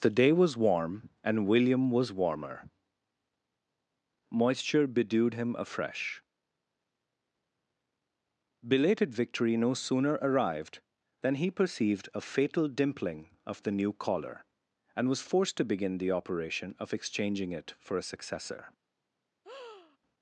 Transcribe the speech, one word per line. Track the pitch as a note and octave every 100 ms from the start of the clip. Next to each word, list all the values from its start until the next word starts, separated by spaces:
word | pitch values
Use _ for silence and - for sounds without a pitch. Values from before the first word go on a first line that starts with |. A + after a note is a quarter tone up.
The | A#2
day | G#2 C3
was | E3+ F3+ B2
warm | A2 E2+ E2 G#2 - _
and | A2 A2
William | G2 A2+ B2+ B2+ C3
was | A#2+ A#2+
warmer; | F#2+ F2 D2+ C#2 C2 - _ _ _ _ _ _ _ _ _ _ _ _ _ _ _ _
moisture | A2+ A#2+ C3 - D3+ C#3+
bedewed | A#2+ G#2 A2+ A#2+
him | A2+ A#2+ A#2
afresh. | - - D#2 - - - _ _ _ _ _ _ _ _ _ _ _ _ _ _ _ _ _ _ _ _ _ _ _ _
Belated | A#2 C3+ D#3 G#3+ F3
victory | A2+ A#2 - A#2 A#2
no | A#2
sooner | B2+ - C3 C#3 D3+
arrived | C#3 C3+ G2+ D#2 D#2 - _ _ _ _
than | C3
he | C#3 F3+
perceived | F#3 F#3 - G#2 G2+ -
a | G#2
fatal | - - C#3+ F3 D3+
dimpling | B2 C#3 - F#2 D#2 D#2+ _
of | - G#2
the | A2
new | G2+ G2+
collar, | - - F2+ C2 - - _ _ _ _
and | - B2+
was | C3+
forced | - F#3 F#3+ -
to | B2
begin | G2 G2 F#2
the | F#2
operation | F2+ - F2 D#2+ D#2 F2+ -
of | G#2+
exchanging | A2 - - G#2 G2+ F#2
it | E2 - -
for | - F#2
a | -
successor. | - - D#2+ - - - _ _ _ _ _ _ _ F#4+ C5+ A#4+ G#4 D#4+ C#4 _ _